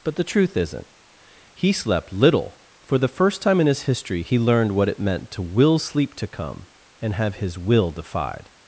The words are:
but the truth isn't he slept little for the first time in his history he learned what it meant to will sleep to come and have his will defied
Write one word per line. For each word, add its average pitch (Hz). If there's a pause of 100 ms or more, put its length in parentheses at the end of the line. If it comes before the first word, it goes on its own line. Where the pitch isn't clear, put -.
but 151
the 180
truth 190
isn't 78 (640)
he 185
slept 98
little 101 (260)
for 135
the 131
first 190
time 190
in 156
his 139
history 101
he 123
learned 117
what 98
it -
meant 98
to 98
will 131
sleep 147
to 107
come 80 (340)
and 107
have 104
his 90
will 95
defied 71 (180)